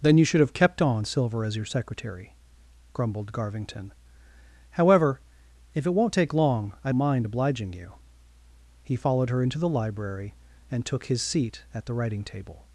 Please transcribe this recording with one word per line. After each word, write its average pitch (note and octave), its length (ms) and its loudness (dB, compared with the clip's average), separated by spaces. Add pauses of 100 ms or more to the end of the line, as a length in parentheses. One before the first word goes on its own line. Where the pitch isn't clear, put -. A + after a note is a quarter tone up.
"Then D3+ 160 8
you D#3+ 80 8
should D#3+ 160 4
have C#3 120 4
kept - 280 2
on A#2 240 2
Silver A#2 380 -2
as G#2+ 120 -4
your A2 100 -4
secretary," G#2+ 680 -8 (600)
grumbled G#2+ 380 -4
Garvington. G#2 640 -8 (760)
"However, E3+ 480 4 (540)
if C#3 120 -4
it F3 80 0
won't G#3+ 200 0
take E3+ 200 2
long, B2 400 2 (100)
I C3+ 100 -2
mind C3 320 2
obliging A2+ 480 -2
you." F2+ 220 -14 (880)
He B2+ 140 -4
followed B2+ 340 0
her B2+ 120 0
into B2+ 160 0
the E3+ 100 0
library, G#2 680 -4 (360)
and A#2+ 140 -2
took - 220 -4
his B2 160 0
seat - 420 -4 (100)
at A2 120 -8
the A#2+ 80 -6
writing A2 300 -4
table. F#2+ 400 -14 (100)